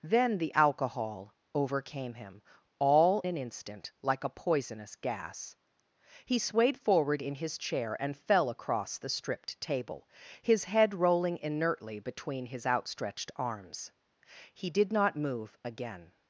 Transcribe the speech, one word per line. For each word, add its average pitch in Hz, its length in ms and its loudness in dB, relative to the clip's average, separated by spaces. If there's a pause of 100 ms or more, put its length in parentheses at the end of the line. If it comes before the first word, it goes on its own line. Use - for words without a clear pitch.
Then 220 380 2
the 165 140 0
alcohol 117 800 2 (180)
overcame 135 600 -2
him 104 260 -14 (380)
all 156 440 6
an 180 140 -2
instant 113 540 -10 (100)
like 131 220 0
a 131 60 -2
poisonous 120 680 -2
gas. 98 600 -6 (720)
He 247 120 0
swayed 233 420 2
forward 147 420 2
in 139 140 -4
his 156 220 -6
chair 117 420 -2
and 143 180 -4
fell 170 320 4
across 110 480 -2
the 135 120 -8
stripped - 520 -6
table, - 480 -6 (340)
his 220 220 4
head 208 300 4
rolling 175 440 2
inertly 151 640 -2
between 127 460 -6
his 120 200 -8
outstretched - 680 -2
arms. 104 560 -8 (600)
He - 180 -6
did 196 220 2
not 202 240 2
move 131 480 -4
again. 107 480 -10 (180)